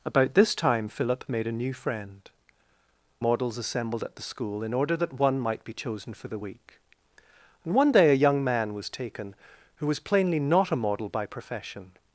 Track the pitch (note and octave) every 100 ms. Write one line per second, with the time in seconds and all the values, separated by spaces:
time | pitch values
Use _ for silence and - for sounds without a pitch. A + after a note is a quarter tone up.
0 | - C3+ C3 F3 G#3+ - D#3 A#2 G#2+ -
1 | B2 B2+ - A#2 A2+ A2+ B2+ B2+ C#3+ A2+
2 | G2+ G2 - _ _ _ _ _ _ _
3 | _ _ A#2 A#2 B2 A#2 A#2 B2 A#2 A#2
4 | - - - - G#2+ G#2 A2 B2 C#3+ E3
5 | E3 C3+ C#3 C3+ A#2 A2+ - - - G#2+
6 | - G#2 - G#2+ G2+ - _ _ _ _
7 | _ - _ _ _ _ E3 A3 D4 A#3
8 | D#3+ C3+ C#3+ C#3+ C3+ A#2+ G#2+ G#2 G2+ -
9 | A#2+ - G2+ G2 - - _ _ D3+ C#3+
10 | - G3+ F#3 D#3+ C#3 F3 F#3 D3 G#2+ G2+
11 | G#2+ A2+ G#2 - - A2+ - G2+ F#2 F2+
12 | _